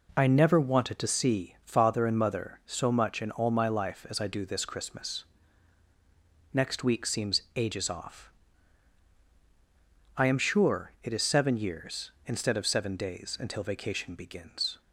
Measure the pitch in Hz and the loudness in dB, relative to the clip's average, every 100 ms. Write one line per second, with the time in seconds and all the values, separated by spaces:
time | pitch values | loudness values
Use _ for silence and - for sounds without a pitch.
0 | _ - 131 135 160 170 131 131 117 - | _ 2 6 6 8 6 6 2 2 -4
1 | 107 - 131 104 85 _ - 131 113 117 | -2 0 2 0 -4 _ -2 4 4 4
2 | 113 113 107 98 - - - - 123 120 | 2 2 0 -2 -10 -16 -12 -2 0 2
3 | 107 - 107 - 117 113 113 107 95 - | 0 -2 -8 -2 0 2 2 0 -2 -8
4 | - 107 104 101 95 98 - 95 - - | -10 -6 -4 -4 -4 -6 -6 -8 -10 -12
5 | - - - _ _ _ _ _ _ _ | -10 -10 -12 _ _ _ _ _ _ _
6 | _ _ _ _ _ 135 135 - 127 117 | _ _ _ _ _ -2 -2 0 0 0
7 | - - 104 95 - - 113 101 95 87 | -2 -4 0 -2 -2 -2 -2 -2 -4 -6
8 | - - - _ _ _ _ _ _ _ | -10 -18 -20 _ _ _ _ _ _ _
9 | _ _ _ _ _ _ _ _ _ _ | _ _ _ _ _ _ _ _ _ _
10 | _ - 131 135 - 208 180 90 - _ | _ 0 2 2 2 4 4 2 -4 _
11 | 117 110 - 147 139 117 104 82 - - | -8 -4 2 2 2 0 -2 -6 -10 -12
12 | - _ - 117 - 107 - 117 101 95 | -12 _ -8 -4 -2 -2 0 -2 -2 -6
13 | 98 87 95 - 110 - 104 98 - 98 | -6 -8 -12 -10 -8 -6 -6 -6 -6 -6
14 | - 87 85 90 82 - - - _ | -8 -14 -14 -16 -18 -6 -6 -6 _